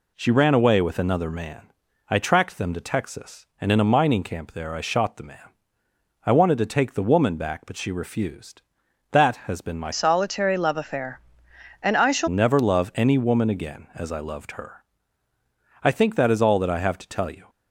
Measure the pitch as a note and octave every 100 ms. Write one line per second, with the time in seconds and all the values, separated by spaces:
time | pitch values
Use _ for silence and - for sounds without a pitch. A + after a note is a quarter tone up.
0 | _ _ - A#2+ D3+ C3+ A#2+ G#2 F2 -
1 | F#2 F2+ E2 E2 D#2+ D2+ - _ _ _
2 | _ G#2 - F3 - - F#2 E2+ - C3+
3 | - - - - _ _ G2+ G#2+ G#2 B2
4 | D#3 A2 E2+ E2+ D#2 E2+ D#2+ D#2+ - A#2+
5 | G#2+ - D2 C2+ - _ _ _ _ _
6 | _ _ - B2+ F#3 C3 G#2+ D3 C3 -
7 | G2 E3+ B2 D#2+ D#2 D#2 - - - F2+
8 | E2 - F#2+ - - - _ _ _ _
9 | _ C#3+ C#3+ - - F2 - E2 D#2 -
10 | E3 F3 G3 - G3 F#3 E3 D3+ D3+ C#3
11 | C3 C#3 _ _ _ - - - G3 F#3
12 | B3 C#4 - G2 A#2 C#3+ A2+ F2+ F#2 -
13 | A#2+ C#3 A#2+ A#2+ A2 F#2+ D#2+ D2 D#2 -
14 | E2 D#2+ D2+ D2+ - - - - _ _
15 | _ _ _ _ _ _ _ _ C#3+ -
16 | A3 - A#2+ A2 A2 G2+ F2+ E2+ F#2+ F2
17 | - - F2 - - _ _